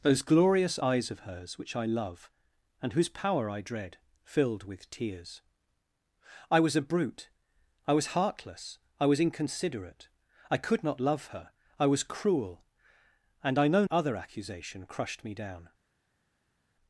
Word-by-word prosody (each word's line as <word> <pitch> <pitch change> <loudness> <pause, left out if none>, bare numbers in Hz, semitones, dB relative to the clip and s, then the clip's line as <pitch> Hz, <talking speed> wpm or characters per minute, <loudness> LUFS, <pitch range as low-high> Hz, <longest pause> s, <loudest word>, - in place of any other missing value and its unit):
those 135 -2 +5
glorious 180 +3 +5
eyes 130 -4 +1
of - - -9
hers, 90 -3 -12
which - - -9
I 120 -1 -2
love 110 -6 -4 0.5
and 130 - -4
whose 170 +1 +3
power 185 - -1
I 100 0 -6
dread, 100 -3 -9 0.3
filled 120 -9 0
with 100 -1 -14
tears. 95 -8 -8 1.1
I 165 - +8
was 160 -2 +4
a 155 - +5
brute! 165 +4 -2 0.6
I 145 - +4
was 150 -1 +4
heartless! - - -3 0.2
I 145 - +2
was 145 +1 +5
inconsiderate! 155 - -2 0.4
I - - +4
could 230 -2 0
not 145 -5 -2
love 145 +2 0
her! - - -14 0.3
I 145 - +4
was 140 0 +4
cruel! 125 - -1 0.8
And 135 0 0
I 145 0 +6
know 200 +7 +5
other 155 -8 +1
accusation 95 -2 -11
crushed - - -7
me 105 -2 -8
down. 90 -6 -11
135 Hz, 150 wpm, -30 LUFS, 100-160 Hz, 1.1 s, I